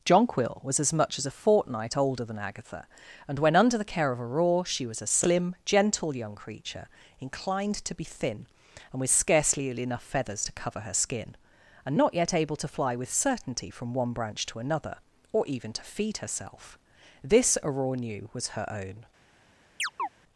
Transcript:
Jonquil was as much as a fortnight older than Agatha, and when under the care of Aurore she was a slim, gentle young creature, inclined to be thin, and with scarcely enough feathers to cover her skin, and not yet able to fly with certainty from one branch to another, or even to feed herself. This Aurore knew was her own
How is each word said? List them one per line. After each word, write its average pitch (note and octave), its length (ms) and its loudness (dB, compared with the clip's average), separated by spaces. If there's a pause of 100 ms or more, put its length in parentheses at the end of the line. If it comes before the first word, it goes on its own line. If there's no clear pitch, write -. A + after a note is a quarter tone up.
Jonquil F3+ 600 4
was C3+ 160 0
as C#3+ 120 2
much D#3 280 2
as C#3+ 80 -4
a C3 40 -4
fortnight B2 640 2
older C3 300 0
than A2 140 -10
Agatha, G2 460 -10 (420)
and C#3 100 -4
when D#3 180 6
under A#3 220 8
the G#3 80 -2
care D3+ 260 0
of A#2+ 80 -4
Aurore E3+ 460 2
she - 220 -4
was A2+ 120 -8
a G#2+ 80 -8
slim, F3 460 2 (100)
gentle G3+ 520 2
young A2 180 -6
creature, - 540 -12 (320)
inclined G3 560 -4 (100)
to - 80 -6
be E3+ 100 -8
thin, A#2 440 -6 (440)
and C3 80 -6
with C3 120 0
scarcely D3 580 4
enough B2 340 -4
feathers G#2 400 -4
to - 100 -6
cover - 280 -8
her G2 120 -10
skin, - 420 -4 (500)
and C#3+ 140 2
not C#4 160 4
yet E3+ 220 0
able D#3 220 0
to - 120 -6
fly C3 260 -2
with B2 180 -6
certainty C3+ 580 -2
from A#2+ 240 -8
one A#2+ 180 0
branch A2+ 340 -6
to - 120 -12
another, C#3 380 -4 (360)
or A3 140 2
even A#2+ 260 -6
to - 80 -10
feed - 380 -4
herself. - 600 -10 (460)
This G#3+ 380 6
Aurore C3 340 0
knew G#2+ 380 -6
was B2 140 -6
her - 200 -6
own G2 380 -10 (1300)